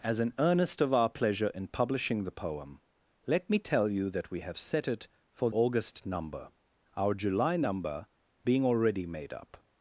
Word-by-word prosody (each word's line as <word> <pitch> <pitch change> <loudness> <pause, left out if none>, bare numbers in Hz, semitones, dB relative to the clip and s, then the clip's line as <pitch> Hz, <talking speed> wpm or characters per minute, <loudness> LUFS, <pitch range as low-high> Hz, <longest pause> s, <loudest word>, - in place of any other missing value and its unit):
As 115 0 0
an 115 +1 0
earnest 175 +2 +4
of 135 -3 +4
our 115 -2 +5
pleasure 105 -2 +1
in 95 -1 -8
publishing 125 -3 0
the 90 - -6
poem, 70 -4 -8 0.5
let 175 +8 +1
me 210 - +5
tell 105 - +2
you 100 -1 -1
that - - -5
we - - -5
have - - -9
set - - 0
it - - -3 0.2
for 120 - -1
August 115 0 0
number, 85 -5 -7 0.5
our 100 +1 +1
July 105 - +1
number 95 - -2 0.4
being 130 +2 +3
already 115 -7 +2
made 75 -4 -9
up. - - -15
110 Hz, 175 wpm, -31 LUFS, 95-125 Hz, 0.5 s, our